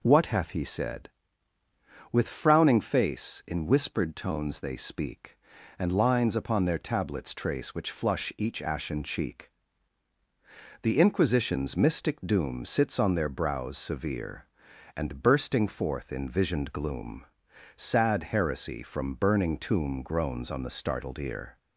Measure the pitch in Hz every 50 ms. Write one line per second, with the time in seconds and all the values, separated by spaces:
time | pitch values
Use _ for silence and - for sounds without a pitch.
0 | - 117 139 160 165 - 117 98 82 - - 82 71 - - - 73 60 57 52
1 | - - _ _ _ _ _ _ _ _ _ _ _ _ _ _ _ _ - -
2 | - - - 120 117 - - - - 156 151 160 165 151 123 107 - - - 131
3 | 107 78 65 - - - - - - - 87 87 78 80 123 147 - - _ 117
4 | 90 82 78 - - 95 80 76 76 76 69 - - 69 65 62 - - - -
5 | 78 64 58 _ - - _ _ _ _ - - - - - - 95 87 90 98
6 | 113 127 127 123 120 113 95 113 - - 113 104 92 87 85 80 - - 117 104
7 | 90 73 71 71 - - - - - 90 73 65 62 - - 85 80 - - -
8 | - 110 95 80 - - - - 104 113 - - - 76 78 73 - - 78 76
9 | 73 - - - 78 67 - - - _ _ _ _ _ _ _ _ _ _ _
10 | _ _ _ _ _ _ _ _ _ - - - - - - - - 113 98 123
11 | 170 202 208 - 170 110 120 123 - - 82 69 69 67 - 82 110 160 - -
12 | - 165 139 - - 85 107 95 78 113 123 127 120 - - - 147 - - -
13 | 113 95 90 85 78 71 67 - 82 73 71 65 64 65 73 - - - 80 65
14 | 73 76 67 58 53 50 50 - - _ _ _ - - - - - - _ -
15 | 78 71 - 69 - 117 135 147 - - - 123 107 101 - - 98 78 69 64
16 | - - 67 65 69 64 65 92 95 - 90 76 69 64 - 76 73 76 69 60
17 | 53 58 55 - - _ _ _ _ _ _ - - - - - - - - 117
18 | 113 113 107 98 - - - 107 92 73 67 - - - 62 57 60 - - 76
19 | 67 67 67 65 98 98 107 104 92 82 78 71 - - 110 90 76 69 69 65
20 | 65 - 80 82 80 69 62 60 62 - 73 67 64 62 - - - - 65 62
21 | - 64 64 - 69 65 57 50 58 - - _ _ _ _